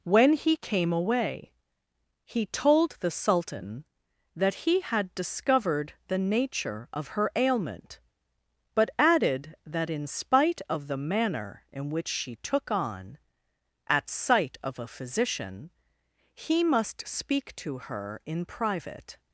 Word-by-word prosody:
When 225 - +8
he 320 +1 +3
came 180 - 0
away, 200 +6 0 0.7
he 225 -3 -2
told 300 - +4
the 175 - 0
sultan 155 - -1 0.5
that 195 - 0
he 350 +3 +4
had 210 - -1
discovered 180 - 0
the 185 - 0
nature 190 - -1
of 150 -1 -6
her 210 0 0
ailment, 235 - 0 0.7
but 220 0 +4
added 155 - +4
that, 165 +1 -3
in 145 -2 -4
spite 285 - +3
of 155 -3 -4
the 140 -2 -3
manner 155 - -2
in 140 +2 -7
which 165 +1 -3
she 120 -3 -3
took 275 - -2
on 110 - -3 0.7
at - - +3
sight - - +2
of 135 -2 -6
a 120 - -7
physician, 130 - -3 0.6
he 330 +1 +1
must 235 -10 +1
speak 280 -2 -3
to 135 -5 -7
her 105 -2 -8
in 165 +3 -5
private. 210 -6 -5
180 Hz, 130 wpm, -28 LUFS, -, 0.7 s, When